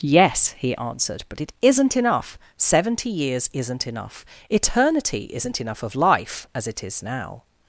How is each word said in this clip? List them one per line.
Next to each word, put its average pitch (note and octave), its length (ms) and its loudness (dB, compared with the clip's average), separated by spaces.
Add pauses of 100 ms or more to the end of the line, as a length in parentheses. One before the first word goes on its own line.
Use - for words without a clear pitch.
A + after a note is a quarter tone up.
"Yes," E3 540 4
he B2 200 -2
answered, A#2 520 -6
"but - 100 -12
it D3+ 220 -8
isn't C4 340 4
enough. A#3+ 400 0 (220)
Seventy A3+ 540 2
years C3+ 420 -2
isn't B2+ 320 -4
enough. A2 400 -10 (240)
Eternity B3+ 800 2
isn't - 300 -6
enough A2+ 220 -6
of A2+ 120 -6
life C3+ 640 0
as A#2+ 100 -6
it - 160 -8
is F#2+ 200 -10
now." A2 400 -8 (260)